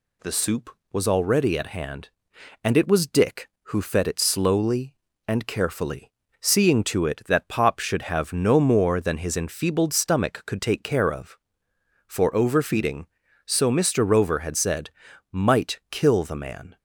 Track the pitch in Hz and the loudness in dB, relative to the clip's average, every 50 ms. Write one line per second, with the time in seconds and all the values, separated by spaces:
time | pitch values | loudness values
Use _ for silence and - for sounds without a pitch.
0 | _ _ _ _ - 87 - - - - 107 120 _ - - _ _ _ - 101 | _ _ _ _ -10 -6 -4 -4 -2 -2 -2 -4 _ -12 -20 _ _ _ -6 -2
1 | 98 107 95 95 87 90 120 151 139 113 82 73 - - - 90 73 69 69 69 | 0 2 2 2 2 2 0 2 2 0 -2 -2 -4 -8 -8 -8 -8 -8 -10 -14
2 | - _ _ _ _ _ _ - - - - _ - 113 117 151 165 - 202 190 | -16 _ _ _ _ _ _ -20 -20 -20 -20 _ -2 2 2 2 4 4 2 2
3 | 160 - - 143 - - - - - _ _ _ _ - - 104 95 - - 101 | 2 2 2 2 2 2 0 -14 -20 _ _ _ _ -4 -4 -4 -4 0 0 0
4 | 85 - - - - - - 98 95 95 98 104 107 113 120 123 131 135 _ _ | 0 0 -2 -2 -2 -2 0 0 2 2 2 2 2 0 -2 -4 -6 -10 _ _
5 | _ _ _ _ _ - 110 120 110 - - 107 92 82 - - 87 71 69 65 | _ _ _ _ _ -4 -4 -4 -4 -6 -2 -2 -2 -2 -2 -6 -6 -6 -6 -10
6 | - _ _ _ _ _ _ _ - - - 202 202 185 147 113 98 - - 98 | -14 _ _ _ _ _ _ _ -2 0 2 4 4 4 4 4 2 0 0 0
7 | 82 76 71 - _ - 95 82 _ _ - - 117 117 - - - - 101 85 | 0 0 -2 -6 _ 0 0 0 _ _ -2 2 2 2 2 0 -6 -4 -4 -4
8 | - - 90 78 78 - 90 87 90 104 127 156 147 131 120 107 92 87 87 90 | -4 -4 -4 -4 -4 -4 -4 -2 2 4 4 4 4 4 4 4 4 2 0 0
9 | 85 87 82 80 87 87 82 87 85 80 - - 156 160 151 165 165 156 - - | -2 -2 -4 -4 -4 -4 -4 -4 -6 -8 -8 -4 -4 -2 0 0 -2 0 -2 -4
10 | - - 170 139 92 - - - _ - 104 98 - - 101 - _ - 147 135 | 0 0 0 0 0 -4 -6 -10 _ -10 -8 -6 -2 -2 -2 -2 _ -4 -2 0
11 | 101 82 73 65 - - - _ _ _ _ _ _ _ _ _ _ _ _ _ | 0 0 -2 -4 -12 -18 -20 _ _ _ _ _ _ _ _ _ _ _ _ _
12 | _ _ - - 95 85 - 107 117 123 131 156 143 - - 110 98 73 67 71 | _ _ 0 0 0 2 4 2 2 2 2 0 0 0 -2 -2 -2 -2 -6 -6
13 | 80 _ _ _ _ _ _ _ _ - - - 139 123 120 165 185 - - 135 | -14 _ _ _ _ _ _ _ _ -6 -2 0 2 2 2 2 0 0 0 0
14 | 113 95 107 110 107 85 82 73 82 80 76 - - 95 80 76 76 - _ _ | 2 4 4 4 4 2 -2 -4 -4 -6 -4 -2 -2 -2 -2 -4 -6 -14 _ _
15 | - - - - _ _ - 92 98 113 131 117 - - - _ _ _ - - | -20 -20 -20 -20 _ _ -4 0 2 4 4 4 2 -2 -10 _ _ _ -6 2
16 | - 151 120 95 80 73 80 73 69 67 55 50 - 90 - _ | 2 4 4 4 0 -2 -8 -8 -8 -10 -12 -14 -16 -20 -20 _